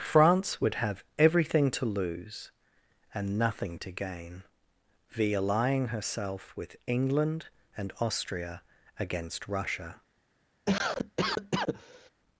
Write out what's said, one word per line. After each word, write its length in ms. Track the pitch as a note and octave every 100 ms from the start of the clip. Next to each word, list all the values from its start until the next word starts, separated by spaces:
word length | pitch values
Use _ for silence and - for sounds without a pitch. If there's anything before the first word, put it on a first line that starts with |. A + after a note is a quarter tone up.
France 580 | - D#3 D#3 F#3 - -
would 160 | A#2
have 280 | - A2 G2 - -
everything 540 | D#3+ E3+ D#3 D#3 C#3+
to 140 | -
lose 640 | A#2+ G2+ F2+ E2+ G2 - - _ _ _ _ _ _
and 240 | G#2+ G2 G#2
nothing 420 | A#2 - F#2+ F2
to 120 | -
gain 520 | F2+ F#2+ F2 E2+ F2+ - _ _ _ _ _ _
via 280 | A#2 G#2+ G2+
allying 500 | G2 G#2+ B2 C3+ B2+
herself 680 | A#2 - - G2 F#2+ -
with 220 | - F2 - -
England 600 | B2 C3 C#3+ D#3 D#3+ - _ _ -
and 160 | G2 -
Austria 640 | A2+ - - F2+ F2 E2+ _ _ - -
against 480 | F#2 F2 E2 - -
Russia. 500 | G2 F#2+ - E2+ - _ _ _ _ _ _ - G3 - - - - - - - B5 - - - - - _ _